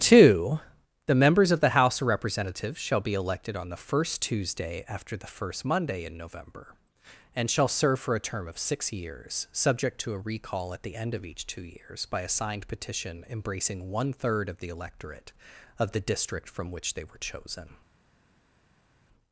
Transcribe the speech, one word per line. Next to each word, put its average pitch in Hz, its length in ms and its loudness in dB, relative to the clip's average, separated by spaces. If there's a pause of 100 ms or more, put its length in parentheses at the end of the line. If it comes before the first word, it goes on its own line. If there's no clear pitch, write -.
Two. 135 580 10 (460)
The 147 80 2
members 165 380 6
of 160 100 4
the 143 80 6
House 127 320 4
of 135 60 0
Representatives 107 720 -2
shall 107 220 0
be 104 120 -2
elected 95 420 -2
on 90 140 -6
the 87 80 -8
first - 420 -2
Tuesday 87 680 -4
after - 280 -8
the - 120 -12
first - 360 -8
Monday 127 420 -2
in 82 120 -12
November, 82 560 -14 (600)
and 117 160 -2
shall 139 160 4
serve 131 320 2
for 123 160 -2
a 107 40 -2
term 101 280 -8
of 82 100 -12
six - 340 -4
years, 80 600 -8
subject - 480 0
to 117 140 -4
a 98 60 -6
recall 98 540 -6
at 87 80 -12
the 90 140 -10
end 113 180 -6
of 101 100 -8
each 82 220 -12
two - 160 -10
years - 460 -12
by 98 140 -4
a 90 80 -8
signed 107 380 -4
petition - 600 -8
embracing 98 640 -6
one 123 200 -2
third 107 380 -2
of 87 80 -10
the 90 120 -10
electorate 85 640 -12 (440)
of 107 140 0
the 107 100 -2
district - 480 -4
from 87 220 -8
which - 240 -6
they 80 80 -8
were - 160 -18
chosen. - 560 -12 (1600)